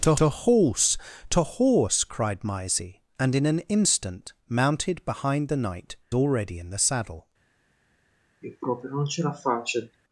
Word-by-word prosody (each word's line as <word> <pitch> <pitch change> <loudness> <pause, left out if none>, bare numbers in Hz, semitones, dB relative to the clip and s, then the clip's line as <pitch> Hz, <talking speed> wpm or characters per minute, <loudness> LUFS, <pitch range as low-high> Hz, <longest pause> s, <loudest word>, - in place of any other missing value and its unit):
"To 160 -1 +5
to 155 +1 +4
horse! 235 - +4 0.3
to 175 - +4
horse!" 245 - +3
cried 105 -4 -5
Mysie, 95 -1 -3 0.2
and 130 0 +1
in 140 +1 +2
an 155 +2 +2
instant 170 - +1
mounted 145 +8 0
behind 140 +1 -2
the 150 - -1
knight, 95 -9 -6 0.2
already 120 -9 0
in 85 0 -14
the 100 - -10
saddle. 105 -10 0
130 Hz, 115 wpm, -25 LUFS, 100-155 Hz, 0.3 s, To